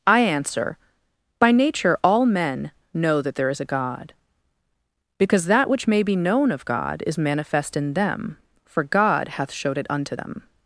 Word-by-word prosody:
I 200 +5 +7
answer: 150 -11 -1 0.6
By 235 -1 +7
nature 255 - +3
all 215 +8 +5
men 170 - -1 0.2
know 160 -3 +1
that 140 -1 -6
there 135 -1 0
is 135 - -4
a 140 - -5
God, 130 -3 -5 1.0
"because 195 -2 +3
that 225 +9 +4
which 265 -2 -1
may 210 -1 +4
be 205 -1 0
known 225 +10 +2
of - - -8
God - - -4
is 160 - -3
manifest 150 0 -2
in 145 -1 -3
them, 205 -2 -3 0.3
for 165 - -2
God 200 +7 +2
hath 140 -1 -6
showed 140 0 -4
it 140 - -4
unto 145 -1 -4
them. - - -10
175 Hz, 175 wpm, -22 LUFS, 145-215 Hz, 1.0 s, I